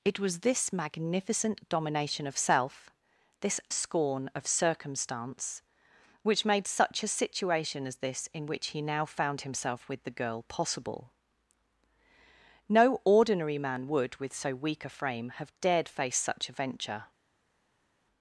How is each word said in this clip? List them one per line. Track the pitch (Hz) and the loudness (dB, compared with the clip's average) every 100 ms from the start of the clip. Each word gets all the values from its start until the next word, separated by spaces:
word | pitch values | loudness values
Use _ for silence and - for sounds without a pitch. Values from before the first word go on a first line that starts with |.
It | 202 196 | 0 2
was | 196 170 | -2 2
this | 240 254 - | 2 2 0
magnificent | 185 151 - 165 185 - 214 226 202 - | -2 -6 -4 -2 -2 0 0 0 -2 -2
domination | 165 156 151 147 - | -2 0 0 -2 -4
of | 143 | -4
self, | - - 147 127 - - _ _ _ _ _ | -2 4 4 4 -6 -20 _ _ _ _ _
this | 202 - - | -4 -4 -4
scorn | - - 175 147 135 135 | -6 0 2 2 0 -4
of | 143 - | -6 -2
circumstance, | - 170 160 147 139 - 123 123 - - - _ _ _ _ _ _ | 2 2 0 -6 -6 -6 -6 -8 -8 -10 -10 _ _ _ _ _ _
which | 214 208 | 0 2
made | 214 202 190 | 2 0 0
such | - - - | 2 2 2
a | 214 | -4
situation | - 247 - 190 160 156 147 | -2 -2 -2 0 0 0 -6
as | 131 - | -6 -4
this | 131 131 - | -6 -6 -8
in | 165 151 | -8 -6
which | 160 - | -6 -6
he | 156 | -4
now | 151 151 | -2 -2
found | 156 - 147 143 | -2 -2 -2 -2
himself | 135 131 131 123 - | -6 -4 -4 -4 -8
with | 135 | -10
the | - 120 | -8 -6
girl | 120 113 - | -4 -4 -8
possible. | - 165 - - - 120 _ _ _ _ _ _ _ _ _ _ _ _ _ - _ - | -4 -2 -4 -6 -8 -12 _ _ _ _ _ _ _ _ _ _ _ _ _ -20 _ 4
No | 214 247 262 | 6 8 6
ordinary | 185 208 226 190 151 147 | 8 8 8 4 0 -2
man | 139 127 131 | -2 -4 0
would, | 151 123 - | 0 0 -4
with | 135 | -8
so | - 147 | -4 -4
weak | 127 151 151 139 | -2 -4 -4 -8
a | |
frame, | - 139 117 120 | -4 -4 -4 -8
have | - 151 _ | -8 -12 _
dared | 185 170 156 | 2 4 2
face | - 131 - | -4 -2 0
such | - - - | -2 -4 -8
a | |
venture. | 127 131 123 - 107 - _ _ _ _ _ _ _ _ _ _ _ | -4 -6 -6 -6 -8 -10 _ _ _ _ _ _ _ _ _ _ _